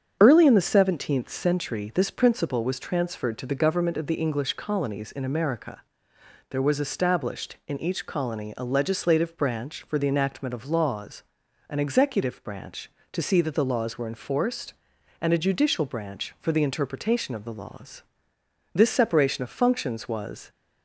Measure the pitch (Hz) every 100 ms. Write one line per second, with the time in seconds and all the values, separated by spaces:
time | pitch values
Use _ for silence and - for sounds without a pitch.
0 | _ _ 247 320 311 220 - 202 190 165
1 | - 135 - - 175 180 - 110 104 175
2 | 196 - 247 220 156 123 117 131 - 175
3 | 175 - 123 107 127 135 156 170 175 165
4 | 151 165 160 143 135 - - 208 123 104
5 | 107 139 131 151 160 117 - - _ _
6 | _ _ - - _ 131 139 147 143 -
7 | 180 180 127 - - - - 143 170 185
8 | - 156 127 110 107 - 123 139 143 190
9 | - 160 165 _ 139 117 131 - - 151
10 | 139 143 139 - 131 120 127 165 151 107
11 | 104 - _ _ _ _ - 147 143 240
12 | 277 208 127 - - 98 92 - - _
13 | _ - - 180 156 147 131 120 113 -
14 | 113 117 - 139 208 - - _ _ _
15 | _ _ 165 170 175 190 294 - 143 117
16 | 101 98 - - - 156 143 131 139 135
17 | - 233 - 113 113 107 98 - 139 -
18 | _ _ _ _ _ _ _ 160 226 -
19 | 233 160 139 - 127 - 247 247 135 113
20 | - 110 107 113 - _ _ _